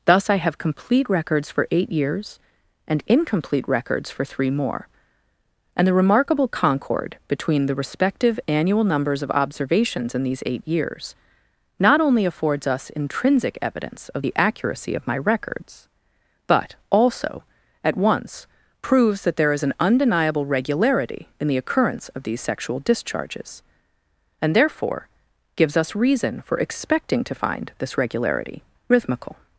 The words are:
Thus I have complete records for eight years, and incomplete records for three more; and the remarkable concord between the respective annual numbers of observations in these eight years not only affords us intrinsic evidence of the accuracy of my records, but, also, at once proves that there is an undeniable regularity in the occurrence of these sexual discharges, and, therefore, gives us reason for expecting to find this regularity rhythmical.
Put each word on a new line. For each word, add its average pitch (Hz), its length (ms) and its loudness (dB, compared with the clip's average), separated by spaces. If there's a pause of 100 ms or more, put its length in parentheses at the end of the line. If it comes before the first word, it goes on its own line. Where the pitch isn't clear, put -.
Thus 185 240 4
I 202 80 2
have 160 200 -2
complete 247 520 -2
records 160 420 -2
for - 200 -2
eight 170 200 0
years, 156 480 -4 (480)
and 156 200 -2
incomplete 220 600 0
records 131 420 -2
for - 160 -6
three 135 240 -2
more; 139 380 -4 (880)
and 180 120 4
the 185 60 4
remarkable 233 540 4
concord - 720 -2 (100)
between 143 400 0
the 139 80 -2
respective 196 720 0
annual 180 360 2
numbers 143 380 0
of 143 80 -6
observations 143 880 -2
in 131 80 0
these 131 240 -4
eight - 200 -6
years - 480 -4 (640)
not 240 220 6
only 247 240 4
affords 151 400 -2
us 135 240 -2
intrinsic 190 720 0
evidence - 480 -8
of 139 140 -6
the 135 160 -2
accuracy - 580 -2
of - 120 -6
my 123 100 -2
records, - 720 -4 (580)
but, - 280 2 (140)
also, - 540 2 (420)
at 156 120 2
once - 500 -2 (340)
proves 233 420 2
that 170 140 0
there 147 160 2
is 143 100 -2
an 139 160 0
undeniable 170 680 2
regularity 143 840 -2 (140)
in 151 80 0
the 135 80 2
occurrence 131 520 -2
of - 140 -12
these 117 180 -4
sexual 120 400 -6
discharges, - 840 -4 (800)
and, 160 140 0
therefore, 240 540 0 (460)
gives 151 220 4
us 160 180 0
reason 220 480 0
for - 160 -2
expecting - 680 -2
to 135 100 -6
find - 460 -6
this - 180 -4
regularity 117 640 -2 (280)
rhythmical. - 480 0 (220)